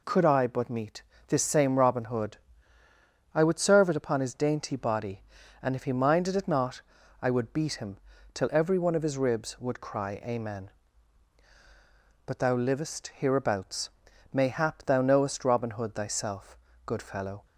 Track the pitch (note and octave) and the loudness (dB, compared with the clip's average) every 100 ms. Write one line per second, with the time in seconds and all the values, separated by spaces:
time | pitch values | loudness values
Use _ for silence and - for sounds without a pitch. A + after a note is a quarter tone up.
0 | - G3 E3 C#3 B2 B2 A#2+ A#2 A2 - | 0 4 4 4 2 -2 -4 -6 -8 -14
1 | _ - _ D3+ - D#3 C3+ C3 B2+ A#2+ | _ -20 _ -2 2 2 4 4 4 2
2 | A2+ A#2+ G#2+ - _ - _ _ _ _ | -4 -4 -6 -8 _ -20 _ _ _ _
3 | _ _ _ D#3+ D#3+ E3 - G3+ F3+ D3+ | _ _ _ 2 2 2 6 6 6 0
4 | - C#3+ C3 - D3 D3+ - C3+ B2 A2 | -2 -2 -2 0 0 0 -4 -4 -2 -2
5 | G#2 F#2+ - - - - C3 C3 - B2+ | -4 -12 -18 -20 -20 -8 -6 -4 -4 2
6 | C3+ E3 F3+ F#3+ G3 D3 B2+ - _ _ | 4 4 2 -2 0 0 0 -6 _ _
7 | - - B2+ B2+ A#2 D3+ D#3 - G#2+ G2 | -20 -6 -2 0 -2 -4 -4 -6 -10 -12
8 | - - - - C3 D3+ E3 F#3+ F3 E3 | -20 -20 -18 -4 0 2 2 0 0 0
9 | D3+ C3+ C3 A2+ A2 - B2 A#2+ - A2 | -2 0 0 0 -4 -8 -8 -8 -8 -6
10 | G2 G#2 - A#2 A2 G2+ F#2+ _ _ _ | -6 -8 -8 -6 -6 -10 -14 _ _ _
11 | _ _ _ _ _ _ - - _ _ | _ _ _ _ _ _ -20 -20 _ _
12 | _ _ - C3 C3 B2 B2 C3+ D#3+ - | _ _ -10 -2 0 2 0 -2 -4 -10
13 | - - C#3 C3+ B2+ G2+ - - - _ | -16 -4 0 0 0 -2 -4 -10 -10 _
14 | - - _ C3+ C3 A#2 D#3 - - C3 | -20 -20 _ -2 0 0 -2 -2 0 2
15 | C3 C#3 C#3 - B2+ A#2+ A#2 A2 A2+ G#2 | 4 4 2 -2 2 2 0 -6 -6 -6
16 | G#2 - A2 G2 - - _ - - A2 | -6 -6 -6 -8 -14 -20 _ -20 -8 -8
17 | - G2+ G2 G2+ _ | -6 -8 -8 -10 _